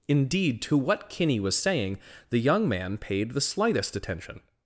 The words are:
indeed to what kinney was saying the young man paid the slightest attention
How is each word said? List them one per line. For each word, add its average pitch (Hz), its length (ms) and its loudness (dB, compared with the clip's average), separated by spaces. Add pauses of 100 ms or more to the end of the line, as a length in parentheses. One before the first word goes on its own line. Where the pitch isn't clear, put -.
indeed 143 560 2
to - 140 2
what 147 320 0
kinney 147 300 0
was 98 180 0
saying 104 420 0 (300)
the 120 100 2
young 175 280 4
man 95 300 -2
paid 101 340 -2
the 135 100 -2
slightest 190 540 0
attention - 460 -8 (240)